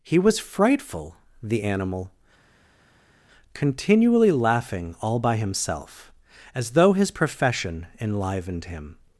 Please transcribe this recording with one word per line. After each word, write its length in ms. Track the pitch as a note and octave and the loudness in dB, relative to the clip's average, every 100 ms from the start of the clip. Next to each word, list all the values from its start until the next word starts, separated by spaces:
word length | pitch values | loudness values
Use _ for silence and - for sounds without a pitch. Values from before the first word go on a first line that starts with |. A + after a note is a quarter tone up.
He 160 | - E3 | 0 2
was 200 | G3+ - | 4 0
frightful, 760 | - - G#3+ C#4 - E2+ D#2 - _ - | -6 0 2 2 -2 -12 -12 -18 _ -16
the 200 | G#2+ A2+ | -4 -2
animal, 500 | G#2 G2 F#2 F#2 F#2+ _ _ _ _ _ _ _ _ _ _ _ _ _ _ | 0 -2 -4 -6 -10 _ _ _ _ _ _ _ _ _ _ _ _ _ _
continually 800 | - D3 C3+ - G#3+ A#3 A#3 A3 | -4 -4 -2 2 4 6 6 4
laughing 640 | C#3+ A2+ A#2+ A#2 F#2+ E2+ E2 | 4 2 0 -2 -8 -8 -6
all 180 | A2 A#2+ | -2 0
by 180 | A#2+ A2+ | 0 0
himself, 760 | G#2 F#2 - D#2 - - - - _ - - | -2 -4 -4 -6 -8 -20 -20 -20 _ -20 -12
as 180 | C3 A#2 | -8 -2
though 200 | C#3 F#3+ | 4 4
his 180 | G3 G3 | 4 0
profession 760 | - D#3 - C3 - F#2 E2 E2 - | 0 -4 0 -2 0 -6 -8 -12 -8
enlivened 640 | A2 G2+ F#2+ G2 F#2 F2 | -4 -2 -4 -4 -6 -8
him. 320 | F2 E2 D2+ D#2+ _ | -10 -14 -14 -20 _